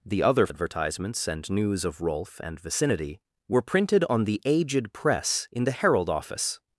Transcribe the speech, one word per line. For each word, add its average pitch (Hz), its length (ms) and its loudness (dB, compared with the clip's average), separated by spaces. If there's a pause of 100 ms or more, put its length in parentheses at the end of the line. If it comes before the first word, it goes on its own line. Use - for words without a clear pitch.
The 92 180 0
other 120 240 4
advertisements 85 800 -4
and 78 220 -6
news 98 360 0
of 82 160 -4
Rolfe 80 400 -4
and 80 180 -10
vicinity 82 600 -4 (280)
were 123 140 2
printed 190 480 2
on 113 160 2
the 104 200 0
aged 135 460 0
press - 600 -2
in 120 140 -2
the 131 60 2
Herald 120 380 2
office. - 500 -4 (200)